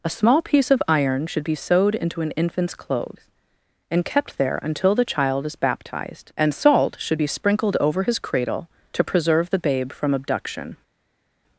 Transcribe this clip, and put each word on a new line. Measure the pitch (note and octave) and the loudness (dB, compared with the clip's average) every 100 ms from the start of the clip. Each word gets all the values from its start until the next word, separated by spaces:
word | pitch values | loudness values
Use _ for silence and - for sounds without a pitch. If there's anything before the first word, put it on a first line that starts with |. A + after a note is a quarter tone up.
A | E3 | -6
small | - G#3+ C#4+ | 2 4 4
piece | - C#4+ B3+ | 4 2 4
of | C4 - | 2 4
iron | D#3 C3+ C3 D#3+ | 2 2 0 -2
should | D3+ | -4
be | D3+ | -2
sewed | D#3 - F3+ G3+ | -4 2 2 4
into | - E3+ E3 | 0 -4 -2
an | D#3+ | -4
infant's | - E3+ - F3 | -2 -2 0 -4
clothes | - - B2 - - _ _ _ _ _ _ _ | -6 -4 -2 -2 -12 _ _ _ _ _ _ _
and | E3+ | -2
kept | F3 C#4+ - - | 0 -2 -2 -4
there | C3+ - | -2 -2
until | D#3 D#3 F#3+ | -4 0 2
the | G#3 | 2
child | B3 - C3+ C3+ | 0 0 0 0
is | D3+ | -4
baptized, | - C3 A#2+ - D2+ - - - | -2 -2 -2 -8 -10 -10 -12 -14
and | - D3+ | -2 -2
salt | - D4 C#4+ C3+ - | 4 4 4 2 -2
should | - D#3 | -4 -2
be | D3 | -2
sprinkled | - G3+ G3+ G#3+ - | -2 -2 0 0 2
over | D3+ E3 | 0 0
his | F#3+ A#3 | -2 -2
cradle | - C3+ B2 G#2+ E3 _ _ | -2 -2 -2 -4 -8 _ _
to | - | -4
preserve | - F3 D#3+ D#3+ F3 | 0 0 2 0 2
the | F#3 | -2
babe | D#3 C3 B2+ | 0 -2 -4
from | - D3 | -4 -2
abduction. | C#3 C3+ A#2+ - - D2 D#3 _ _ _ _ _ _ _ | -2 -2 -6 -6 -10 -12 -14 _ _ _ _ _ _ _